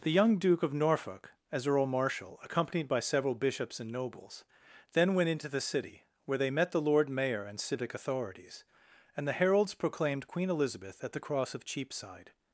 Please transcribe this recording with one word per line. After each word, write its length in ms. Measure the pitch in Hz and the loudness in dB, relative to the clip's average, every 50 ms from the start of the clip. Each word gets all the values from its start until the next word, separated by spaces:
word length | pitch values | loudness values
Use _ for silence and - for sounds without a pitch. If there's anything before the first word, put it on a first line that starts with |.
| - | -2
The 80 | 165 | 2
young 280 | 156 185 208 226 220 180 | 4 4 6 6 4 4
duke 240 | 185 185 175 165 175 | 4 4 4 4 2
of 100 | 143 139 | -2 0
Norfolk, 560 | 147 151 160 160 - - - 92 - - - _ _ _ _ | 2 2 2 2 2 0 -10 -12 -12 -16 -20 _ _ _ _
as 160 | - 131 123 | -6 -2 0
earl 180 | 143 143 139 135 | 2 4 4 4
marshal, 540 | 131 131 131 131 131 - - 98 92 - - - | 2 2 2 0 0 -2 -4 -10 -12 -16 -16 -14
accompanied 440 | - - 170 165 - - 170 147 | -2 0 0 0 0 -2 -4 0
by 140 | 127 135 120 | 0 0 0
several 340 | 110 - - 139 131 139 123 | 0 2 0 2 2 0 -2
bishops 440 | 110 135 135 123 - 127 - - - | 0 -2 -2 0 -2 -6 -6 -6 -10
and 120 | 120 110 | -10 -6
nobles, 520 | 117 127 127 120 104 98 95 101 - - - _ _ _ - - - - - _ - | -6 -6 -6 -6 -8 -12 -16 -16 -18 -20 -20 _ _ _ -20 -20 -20 -20 -20 _ 2
then 200 | 165 175 185 190 | 2 4 4 4
went 160 | 185 175 165 | 2 2 2
into 180 | 160 - - | 0 -2 -4
the 140 | 147 139 135 | -4 -4 -4
city, 440 | - - - 139 101 82 98 - _ _ _ _ _ | -4 -2 -2 -2 -2 -4 -14 -20 _ _ _ _ _
where 140 | - 135 131 | -2 0 2
they 100 | 135 135 | 2 2
met 220 | 135 151 175 175 | 4 2 2 2
the 100 | - 170 | 2 0
lord 260 | 151 151 147 147 151 | 2 6 6 6 4
mayor 360 | 139 135 131 135 135 117 104 101 | 4 0 0 0 0 0 -2 -4
and 160 | 101 104 104 | -6 -8 -10
civic 340 | - - 143 123 123 - - | -4 -4 -4 -4 -4 -6 -6
authorities, 720 | - - - 131 131 120 98 92 - 90 - - - _ _ _ _ _ _ - - _ _ _ | -6 -4 -2 -2 -2 -2 -4 -8 -14 -18 -18 -20 -20 _ _ _ _ _ _ -20 -20 _ _ _
and 120 | - 143 | -4 -4
the 120 | 143 131 - | -4 0 2
heralds 360 | 185 185 190 202 208 196 - | 4 4 6 4 4 2 -2
proclaimed 520 | _ - 156 - - 160 147 139 139 127 | _ -2 -2 0 0 0 0 0 -2 -6
queen 220 | - - 175 185 185 | -6 -4 -4 -2 0
Elizabeth 560 | 180 151 143 123 113 95 95 98 92 - - | 2 2 0 0 0 -8 -12 -14 -12 -8 -10
at 80 | 123 | -8
the 80 | - 147 | -8 -8
cross 340 | - - 147 135 131 - - | -6 -2 -2 -2 0 -2 -4
of 120 | 123 - | -12 -10
Cheapside. 640 | - - 143 131 - - - - 98 92 87 95 - _ _ _ _ | -8 -8 -8 -6 -8 -10 -12 -12 -12 -16 -18 -20 -20 _ _ _ _